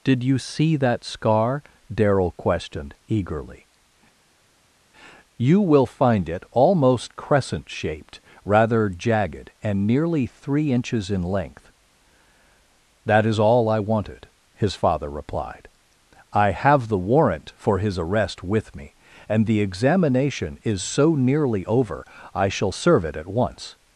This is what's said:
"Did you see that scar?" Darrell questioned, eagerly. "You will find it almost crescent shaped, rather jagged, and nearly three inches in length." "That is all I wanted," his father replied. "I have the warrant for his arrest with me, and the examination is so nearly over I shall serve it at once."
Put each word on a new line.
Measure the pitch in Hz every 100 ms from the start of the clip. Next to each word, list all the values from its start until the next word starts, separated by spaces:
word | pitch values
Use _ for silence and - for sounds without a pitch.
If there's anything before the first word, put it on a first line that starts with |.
"Did | - 131
you | 123 135
see | - - 156 151
that | 127 117
scar?" | - - 113 110 113 139 - _ _
Darrell | 107 104 98 87
questioned, | - 107 85 - 92 73 - _
eagerly. | 110 87 78 64 67 _ _ _ _ _ _ _ _ _ _ _ _ _ _ - - _ -
"You | 123 190
will | 190 147 123
find | - 127 107 80
it | 85 -
almost | 117 147 190 131 123 - -
crescent | - 143 - 85 -
shaped, | - 82 78 - - _ -
rather | 90 104 113 117 104
jagged, | 87 117 107 95 67 65 _
and | 110 101 101
nearly | 127 170 165 120
three | _ - 143 151
inches | 123 - 120 95
in | 98
length." | 87 98 73 - - _ _ _ _ _ _ _ _ _ _ _ _ _
"That | 110 107 110
is | 107
all | 107 123 110
I | 110
wanted," | 101 110 95 - - _ _
his | _ 101 -
father | 95 78 76
replied. | 73 - 78 62 - - _ _ _ _ - _
"I | 104 104
have | 90 139 143 113
the | 101
warrant | 90 135 139 78 - -
for | - 95
his | 104 92
arrest | 82 107 98 -
with | 90 107 - 76
me, | 73 _ _ - -
and | 107 107
the | 107
examination | 101 90 127 190 160 127 139 - 80 -
is | - 101
so | - - 151 151
nearly | 123 147 139 104
over | 87 120 110 65 - - -
I | 92 98
shall | - 101
serve | - 175 147
it | 80 73
at | 85
once." | 107 113 - - - _